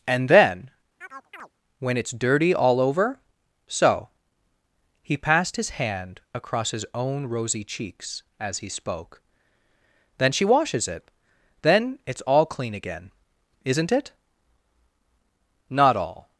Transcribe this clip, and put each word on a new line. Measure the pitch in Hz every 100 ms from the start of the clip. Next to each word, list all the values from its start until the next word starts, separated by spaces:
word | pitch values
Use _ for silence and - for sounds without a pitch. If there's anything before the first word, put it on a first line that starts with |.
| -
And | 127 127
then, | 175 143 90 131 _ _ _ 370 269 _ 359 240 _ _ _
when | 127 123
it's | 117
dirty | 117 127 147 170
all | 170 127 123
over | 131 151 226 269 _ _ _ _ _
so" | - 151 90 - _ _ _ _ _ _ _ _ _
(he | - 147
passed | - 160 180 -
his | -
hand | - 120 95 92 90 _
across | - - 120 110
his | 113 101
own | 120 131 139 135
rosy | 117 113 110
cheeks | 104 - 104 - - - _ _
as | 107 92
he | 98
spoke) | - - 87 82 - _ _ _ _ _ _ _ _ _ -
"then | 131
she | -
washes | 196 262 320 123 98
it." | 82 _ _ _ _ _ _
"Then | 147 196 247 262
it's | - 127
all | - 139 156
clean | - 120
again, | 101 92 82 95 _ _ _ _ _
isn't | 131 135 170
it?" | 254 - _ _ _ _ _ _ _ _ _ _ _ _ _ _ _ _
"Not | 131 139 107
all | 82 - _